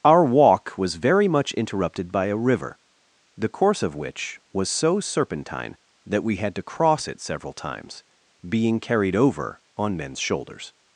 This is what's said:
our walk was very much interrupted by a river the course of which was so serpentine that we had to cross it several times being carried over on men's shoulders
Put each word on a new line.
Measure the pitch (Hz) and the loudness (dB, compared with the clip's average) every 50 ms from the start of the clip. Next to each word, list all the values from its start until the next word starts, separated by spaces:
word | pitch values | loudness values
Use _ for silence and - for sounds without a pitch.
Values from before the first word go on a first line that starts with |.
| - | 8
our | 147 160 175 170 | 8 8 8 6
walk | 131 120 147 143 113 92 - _ - - - | 6 6 8 8 8 6 4 _ -10 -4 -2
was | 95 90 85 | -2 -2 -2
very | 85 80 131 180 202 208 | 0 2 2 4 4 4
much | 190 160 143 135 - - | 4 2 0 0 0 -2
interrupted | - 113 - - 98 92 82 - - 90 87 | -4 -4 -2 -2 -2 -2 -2 -2 -6 -6 -2
by | 95 98 92 | -2 -2 0
a | 101 104 | 0 -2
river | 110 117 127 127 92 71 58 - _ _ _ _ _ _ _ _ _ _ _ _ | 0 2 2 0 0 -2 -10 -14 _ _ _ _ _ _ _ _ _ _ _ _
the | - 107 | -4 -4
course | 110 - - 196 202 208 - - | -4 0 2 2 2 2 2 -2
of | 85 71 | -4 -4
which | 73 71 64 - - - - - - _ _ | -6 -8 -8 -8 -8 -10 -10 -12 -16 _ _
was | - 98 95 | -4 -4 -2
so | - - - 156 160 180 208 | -2 -2 0 0 2 0 0
serpentine | - - - 165 135 _ 87 76 69 - 71 64 60 53 55 _ _ _ _ _ _ | -2 -4 -2 -2 -2 _ -4 -8 -8 -8 -10 -10 -10 -10 -14 _ _ _ _ _ _
that | - 95 104 82 | -2 -2 0 0
we | 113 104 | 0 -2
had | 87 104 101 87 | -2 -4 -4 -4
to | 98 - | -6 -10
cross | - - - 165 160 156 - - | -10 -2 0 2 2 2 0 -2
it | - - - | -10 -10 -10
several | - - 80 76 - 71 - | -8 -8 -8 -6 -8 -10 -12
times | - - 76 62 50 50 - - - _ _ _ _ _ _ _ _ - | -8 -8 -8 -8 -10 -12 -16 -20 -20 _ _ _ _ _ _ _ _ -8
being | 87 98 113 113 113 113 110 | -2 0 2 2 2 0 0
carried | - - 120 110 101 95 90 | 0 0 0 2 2 2 2
over | 101 135 139 82 76 67 52 50 _ _ _ _ | 4 2 2 2 0 -8 -8 -10 _ _ _ _
on | - 104 107 95 | -4 -4 -2 -2
men's | 80 71 67 65 - | -4 -8 -10 -8 -8
shoulders | - - 98 71 58 - - - - - _ _ _ _ _ | -4 -4 -4 -4 -4 -10 -16 -18 -18 -20 _ _ _ _ _